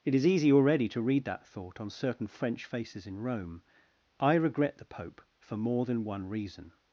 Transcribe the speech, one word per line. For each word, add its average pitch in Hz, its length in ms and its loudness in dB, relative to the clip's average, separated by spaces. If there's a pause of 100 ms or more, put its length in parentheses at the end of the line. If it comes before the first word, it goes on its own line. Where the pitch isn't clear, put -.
It 139 120 2
is 135 100 4
easy 170 260 6
already 139 380 6
to 117 120 -4
read 135 240 2
that 95 200 -8
thought 92 340 -14
on 104 120 -8
certain 120 340 -6
French 117 400 -6
faces 113 400 -10
in 98 140 -10
Rome. 98 420 -6 (580)
"I 143 140 4
regret 160 460 2
the - 60 -18
Pope - 360 -14 (200)
for - 160 -10
more 120 280 -2
than 117 200 -2
one 98 220 -6
reason 95 440 -10 (220)